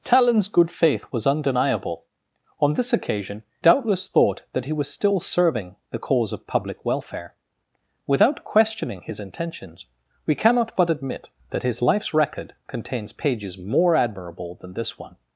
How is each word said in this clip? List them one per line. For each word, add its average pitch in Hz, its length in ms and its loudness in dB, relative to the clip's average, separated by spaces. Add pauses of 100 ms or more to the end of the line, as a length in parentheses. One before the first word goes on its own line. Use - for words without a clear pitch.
Talon's 240 440 4
good 170 240 4
faith 147 400 0
was 120 160 0
undeniable. 131 760 0 (540)
On 151 140 2
this 240 200 -2
occasion 104 500 -4 (160)
doubtless 214 480 4
thought 110 360 2 (100)
that 123 120 -2
he 139 80 -4
was 151 180 -2
still 196 280 0
serving 123 560 0 (160)
the 117 80 -4
cause 117 340 0
of - 140 -10
public 98 380 -4
welfare. 107 500 -6 (720)
Without 170 380 2
questioning 139 580 0
his - 180 -8
intentions, - 640 -8 (400)
we 151 100 2
cannot 240 400 2
but 170 140 2
admit 135 400 -4 (200)
that - 140 -4
his 123 180 0
life's 160 320 0
record 143 400 -2 (140)
contains 110 440 -6
pages 104 460 -4
more 151 380 2
admirable 92 640 -4
than 92 140 -12
this - 240 -6
one. - 180 -14 (200)